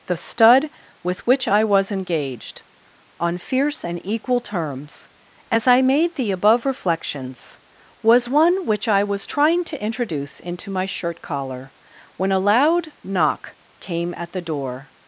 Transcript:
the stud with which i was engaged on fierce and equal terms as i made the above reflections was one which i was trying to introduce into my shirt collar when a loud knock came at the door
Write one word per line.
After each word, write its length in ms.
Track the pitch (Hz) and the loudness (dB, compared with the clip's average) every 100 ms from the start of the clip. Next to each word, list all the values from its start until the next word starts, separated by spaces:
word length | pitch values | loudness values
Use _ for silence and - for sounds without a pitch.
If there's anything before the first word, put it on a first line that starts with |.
| - | -4
the 100 | 170 | -6
stud 520 | - - 226 254 294 - - _ | -6 4 6 6 2 -10 -20 _
with 220 | 175 180 - | -4 -2 2
which 200 | 269 - | 2 4
i 160 | 208 | 2
was 280 | 220 196 196 | 4 2 2
engaged 720 | 190 185 165 139 123 - - _ _ _ _ _ _ | -4 0 -2 -2 -6 -12 -16 _ _ _ _ _ _
on 180 | 170 180 | -2 -2
fierce 480 | - 262 294 - | -2 0 0 -2
and 180 | 170 170 | -6 -6
equal 360 | 185 220 - 247 | -4 -4 0 -2
terms 720 | - 208 156 135 147 - - _ _ _ _ | 0 -4 -2 -6 -10 -16 -20 _ _ _ _
as 160 | 226 254 | 0 4
i 160 | 247 | 4
made 320 | 262 277 339 | 4 2 0
the 160 | 320 220 | 0 -2
above 340 | 185 208 240 | 2 4 4
reflections 920 | 269 254 185 160 - 139 165 131 - - _ _ - _ | 0 -2 -2 -2 -4 -8 -8 -10 -18 -20 _ _ -20 _
was 280 | 220 240 240 | 4 4 4
one 360 | 277 339 370 | 2 4 2
which 220 | 294 214 - | 0 -2 2
i 160 | 202 | 0
was 240 | 202 202 - | 0 -4 -4
trying 360 | - 302 349 | 0 2 2
to 180 | 339 - | -2 -4
introduce 560 | 214 233 226 147 143 - | -6 -4 -4 -4 -6 -10
into 320 | 180 175 - | -8 -8 -6
my 160 | 190 190 | -4 -4
shirt 340 | - 170 170 | -4 -6 -6
collar 520 | - 147 135 127 135 _ _ - - - | -6 -6 -4 -8 -10 _ _ -20 -20 -4
when 140 | 190 | 0
a 80 | 190 | 2
loud 540 | 196 220 302 349 330 _ | 2 4 4 2 -2 _
knock 500 | 180 196 151 - - - _ _ | -4 2 2 0 -10 -20 _ _
came 340 | - 170 170 165 | -6 -4 -2 -4
at 140 | 175 | -6
the 100 | 185 | -6
door 500 | 170 147 135 127 143 _ | -4 -4 -4 -6 -12 _